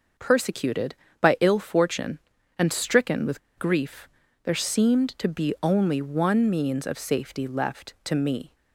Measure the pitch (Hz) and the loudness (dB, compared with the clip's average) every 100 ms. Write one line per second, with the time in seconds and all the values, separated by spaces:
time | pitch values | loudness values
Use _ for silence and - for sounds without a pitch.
0 | _ _ - 254 - - 131 113 120 - | _ _ 2 2 2 -6 -4 -4 -6 -10
1 | _ _ 165 - 180 208 - 170 175 - | _ _ 4 6 4 2 0 0 2 -2
2 | - 151 _ _ _ - 170 - - 247 | -8 -10 _ _ _ -2 -2 0 2 2
3 | 247 - 147 139 _ _ 170 160 139 - | 2 -2 -2 -6 _ _ 0 0 -2 -10
4 | - _ _ _ - 170 - - 226 247 | -20 _ _ _ -4 -4 -2 2 2 2
5 | 262 - 190 160 151 - 160 202 190 139 | 0 -2 -4 -2 -4 -2 0 2 2 0
6 | 139 147 175 214 226 175 139 135 - - | -2 -2 2 2 2 0 -2 -2 -6 -8
7 | - 135 135 - 131 131 135 - - _ | -4 -4 -4 -8 -6 -4 -4 -6 -20 _
8 | - 147 143 127 - _ _ | -4 -2 -2 -4 -8 _ _